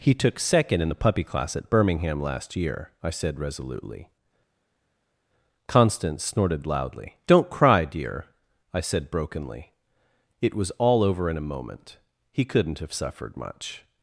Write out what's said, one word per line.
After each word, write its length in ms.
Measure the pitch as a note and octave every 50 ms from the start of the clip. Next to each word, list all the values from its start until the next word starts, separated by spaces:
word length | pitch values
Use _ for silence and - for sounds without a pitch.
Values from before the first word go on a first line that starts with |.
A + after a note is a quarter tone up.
"'He 140 | - C#3+ B2+
took 240 | - - B2 - -
second 420 | - - - E3 D3 - - E2+
in 80 | D#2+
the 80 | D#2+ C#2+
puppy 300 | - - A2+ - F2+ E2+
class 320 | - - C#2 C2 D#2+ -
at 120 | - - _
Birmingham 520 | A2+ A2 G#2 G2 E2+ D#2+ F2 D#2+ D2+ C#2+
last 340 | C#2+ C#2+ C2 B1+ - - -
year,' 380 | F2+ F2 D#2 - - - - _ _ -
I 60 | E2
said 280 | - - - D#2+ D2
resolutely. 720 | C#2 D2 C#2+ C#2+ - C2 B1+ B1 G1+ - G#1+ G#1+ G1+ - _ _ _ _ _ _ _ _ _ _ _ _ _ _ _ _ _ _ _ _ _ _ _ _ _ _ _ _ _ _ _ _
"Constance 580 | - - B2 A#2 A2 - - - E2 D2+ -
snorted 440 | - - - A2 G2 F2+ E2 D2 C#2+
loudly. 500 | D#2 D2 C#2 C2 C2 - A#1 - - _ _ _
"'Don't 220 | - F3 F3+ - -
cry, 380 | - - D3 C3+ A2+ F2+ D#2+
dear,' 400 | C#2+ - D#2+ C2+ A1 G1+ B1+ - _ _ _ _ _ _ _ _ _ -
I 80 | F2+
said 280 | - - - E2 D2 -
brokenly; 600 | - E2 D#2 - - D#2+ C#2+ B1+ A1 A#1+ - _ _ _ _ _ _ _ _ _ _ _ _ _ _ _
'it 120 | - A2+ -
was 180 | G#2+ G2 F2
all 300 | - - A#2 A#2+ B2 A#2
over 280 | G#2 G2 F#2 F2+ F2 E2+
in 80 | D#2+ D#2
a 20 |
moment. 560 | D2+ D2 C#2+ C2 B1+ A1 G#1 - _ - - _ _ _ _ _ _ _
He 120 | _ - B2+
couldn't 360 | - - A#2+ F2 D#2+ D2+ -
have 120 | D#2+ D2
suffered 420 | - - - C2 - - A#1+ A1 -
much.' 520 | - A#1 - - _ - - - - _ _ _ _